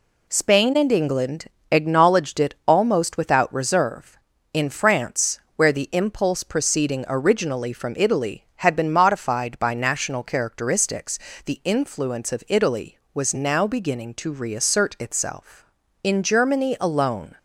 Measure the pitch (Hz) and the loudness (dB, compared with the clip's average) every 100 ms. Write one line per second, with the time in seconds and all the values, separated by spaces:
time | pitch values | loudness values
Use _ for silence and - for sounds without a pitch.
0 | _ _ _ - - 202 233 285 294 208 | _ _ _ -4 4 4 6 2 2 2
1 | 147 135 127 156 - _ _ 156 156 160 | 2 -2 -2 -6 -14 _ _ 0 4 6
2 | 170 185 147 - 143 - - 165 233 185 | 6 6 0 -2 -2 0 2 4 4 0
3 | 165 - 160 135 - 135 127 185 123 - | 0 -4 2 2 2 -2 0 2 0 -4
4 | - _ _ _ _ 156 147 - 214 185 | -18 _ _ _ _ -4 -4 0 2 2
5 | 120 - - - _ - 156 139 139 180 | -2 -4 -4 -6 _ 2 2 2 -2 -2
6 | 208 - 185 180 - 156 - 156 147 135 | -2 -2 -2 -2 -4 -4 -2 -2 -2 -4
7 | 127 135 151 220 165 127 120 120 127 117 | -4 0 2 0 -2 -4 -6 -6 -8 -2
8 | 214 180 113 - _ _ 180 160 156 160 | 0 0 -2 -8 _ _ 0 2 0 4
9 | 185 202 - 123 120 120 117 120 127 147 | 4 2 -2 -4 -4 -4 -4 0 -2 -2
10 | - 131 - 143 117 - 120 196 - - | -6 -8 -4 -4 -4 -4 -2 0 -2 -4
11 | - - - - - 143 - 220 285 - | -10 -12 -12 -14 -8 -6 -2 -2 -2 -4
12 | 131 120 117 120 - 208 190 113 78 _ | -4 -4 -6 -8 -2 0 2 -2 -8 _
13 | _ 143 135 135 143 151 208 247 165 123 | _ -6 -4 -2 0 0 0 -2 -4 -6
14 | 117 117 165 139 117 104 - 214 202 - | -8 -8 -8 -6 -8 -4 0 0 -2 -4
15 | 117 - - - _ - _ _ _ _ | -8 -6 -6 -10 _ -20 _ _ _ _
16 | 196 196 185 226 254 269 262 240 180 147 | 0 0 2 2 2 0 -2 -2 -2 0
17 | 139 107 80 - | 0 -2 -10 -18